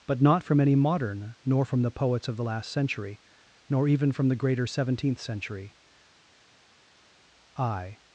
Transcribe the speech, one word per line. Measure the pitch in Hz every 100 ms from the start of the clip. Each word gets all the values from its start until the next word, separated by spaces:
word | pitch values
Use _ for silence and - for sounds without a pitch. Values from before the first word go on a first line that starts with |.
| -
But | 131
not | 143 175
from | - 147
any | 139
modern, | 139 143 175 113 101 104 117
nor | 127 131
from | 131 127
the | 120
poets | - 131 120 -
of |
the | 113
last | 117 110 -
century, | 147 139 - 101 107 _ _ _ _ _
nor | 135 147
even | 143 143
from | 131 131
the | 123
greater | 131 127
seventeenth | 123 - 127 127 143 123
century. | - 107 - 101 101 _ _ _ _ _ _ _ _ _ _ _ _ _ _ _ _ _ _ -
I | 123 101 92 107 _